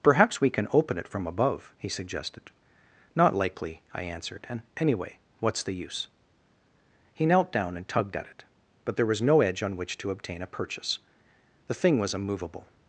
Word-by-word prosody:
"Perhaps 205 +9 +7
we 135 - +7
can 105 -4 -1
open 150 +3 +4
it - - -6
from 100 -4 -5
above," 85 - 0
he - - -7
suggested. 95 -2 -6 0.6
"Not - - +6
likely," 80 0 -3
I - - -5
answered, 85 -2 -8
"and, 120 -2 -6 0.2
anyway, 145 - 0 0.2
what's - - +1
the 95 - -4
use?" 90 - -5 1.1
He 160 - +1
knelt 180 +2 +6
down 90 - -1
and 90 +3 -10
tugged 100 - 0
at - - -5
it, - - -20 0.4
but - - -2
there 120 - +4
was 110 -1 +1
no 150 +6 +7
edge 95 +1 +1
on 100 -2 -2
which 90 0 -5
to 100 - -5
obtain 90 -2 -6
a - - -5
purchase. 90 - -3 0.7
The - - -1
thing 165 -9 +4
was 100 -1 0
immovable. 100 -3 -6
100 Hz, 185 wpm, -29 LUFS, 90-140 Hz, 1.1 s, Perhaps